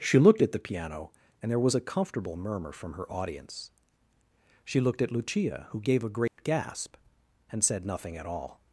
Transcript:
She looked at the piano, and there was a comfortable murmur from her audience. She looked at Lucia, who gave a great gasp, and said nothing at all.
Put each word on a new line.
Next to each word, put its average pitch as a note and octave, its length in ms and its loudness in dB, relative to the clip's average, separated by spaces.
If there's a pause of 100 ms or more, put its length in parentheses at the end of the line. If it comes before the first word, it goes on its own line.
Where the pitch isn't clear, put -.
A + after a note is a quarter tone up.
She - 140 6
looked G#3 240 10
at - 100 4
the - 140 -6
piano, D#2+ 460 -6 (320)
and A2+ 80 -2
there A#2+ 80 0
was A#2+ 160 4
a - 60 2
comfortable F#2 560 -4
murmur F#2 340 -6
from E2 220 -10
her F2+ 180 -8
audience. F2 640 -8 (920)
She - 160 0
looked B2+ 220 2
at B2 100 2
Lucia, B2 600 -2
who A2 100 -6
gave B2 240 2
a A2 40 -4
great A#2 360 -4
gasp, - 500 -4 (560)
and A2 140 -2
said F#2+ 200 -2
nothing F2+ 320 -6
at D#2+ 80 -12
all. E2 360 -8 (120)